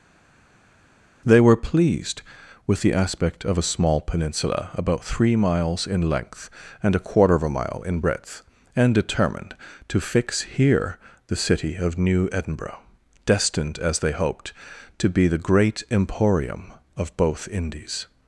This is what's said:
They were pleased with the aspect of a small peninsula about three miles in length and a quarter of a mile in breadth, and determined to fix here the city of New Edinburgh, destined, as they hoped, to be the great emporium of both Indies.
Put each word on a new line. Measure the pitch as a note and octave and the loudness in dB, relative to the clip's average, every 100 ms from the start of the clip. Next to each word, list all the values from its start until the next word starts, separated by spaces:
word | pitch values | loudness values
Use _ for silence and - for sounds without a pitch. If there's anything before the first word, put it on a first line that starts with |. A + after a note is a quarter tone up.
| _ _ _ _ _ _ _ _ _ _ _ _ A2 | _ _ _ _ _ _ _ _ _ _ _ _ 6
They | A#2 | 8
were | A#2 | 8
pleased | A#2 - D#3+ E3+ F2 - - - - - - - | 6 2 0 2 0 -6 -14 -16 -20 -20 -10 -4
with | G2+ | 0
the | G#2 | 2
aspect | D#2 F#2 - E2+ - | 2 -2 -2 -4 -2
of | - F2 | -4 -2
a | E2 | -2
small | - E2+ D2+ | 0 0 0
peninsula | - E2+ D#2 - D#2 - - | -2 -4 -4 -4 -4 -4 -6
about | - F#2 E2+ | -6 -4 -4
three | - - A#2 A2+ | -6 0 2 2
miles | G2 F2 E2 F2 - | 2 0 -2 -4 -4
in | F#2+ E2 | -2 0
length | C#2 A1+ - - - - - | -2 -6 -18 -20 -20 -20 -4
and | G#2+ | -2
a | F2+ | -2
quarter | - A2 G2 | 0 4 6
of | E2+ | 6
a | D#2 | 2
mile | C2+ - - | -4 -6 -8
in | - F2 | -6 -2
breadth, | D#2+ - - - _ _ _ | -2 -4 -10 -20 _ _ _
and | - B2 | 2 4
determined | G#2+ - - E2+ G1+ B1 - - - - | 2 0 -2 -2 -2 -14 -20 -20 -20 -4
to | F#2+ | -4
fix | - A#2+ - - | 0 -2 0 -8
here | - - C#3 F#2+ - - - _ _ | -6 0 2 2 -2 -10 -20 _ _
the | F#2 | -6
city | - E2+ D#2+ F2+ | 0 0 0 -4
of | F2 E2+ | -4 0
New | F2+ F#2 F#2 | 0 2 0
Edinburgh, | F#2+ E2+ D#2 - - _ _ _ _ - | -4 -6 -8 -10 -14 _ _ _ _ 0
destined, | G2+ - - D2+ - | 0 0 -4 -6 -4
as | E2+ D#2 | -4 -2
they | D#2 | -4
hoped, | - D#2 - - - - - - _ | -2 -4 -4 -14 -18 -20 -20 -20 _
to | G2+ | 0
be | F#2 F2+ | 2 2
the | E2 | 0
great | F2+ F#2+ G#2+ - - | 2 2 2 -2 -2
emporium | G#2 F#2 - G#2+ F2+ B1 G1+ F2+ - _ - | 0 0 0 0 0 -2 -10 -14 -20 _ -10
of | E2+ - | -10 -2
both | E2 D#2 - | -2 -2 -8
Indies. | G2 E2 D2+ - - - _ | -6 -6 -10 -12 -12 -12 _